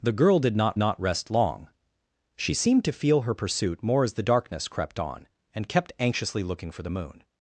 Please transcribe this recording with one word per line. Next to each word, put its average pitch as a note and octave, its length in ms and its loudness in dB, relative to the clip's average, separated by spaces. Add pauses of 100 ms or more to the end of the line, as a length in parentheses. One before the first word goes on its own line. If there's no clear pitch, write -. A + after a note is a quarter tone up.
The A#2 80 2
girl E3 280 4
did B2 160 2
not G#2+ 240 2
not G#2 240 2
rest F#2 300 -2
long. G2 380 0 (680)
She - 160 -2
seemed B3+ 320 2
to D3 80 0
feel D3 300 2
her A2+ 120 -2
pursuit F#2 480 -4
more B2+ 220 2
as G#2+ 80 -4
the A2 100 -4
darkness G#2+ 480 -2
crept - 300 -6
on, D2 280 -8 (280)
and A2 140 -6
kept - 300 -2
anxiously A#2 440 -2
looking F2+ 280 -6
for - 120 -12
the E2+ 80 -8
moon. F2 340 -8 (200)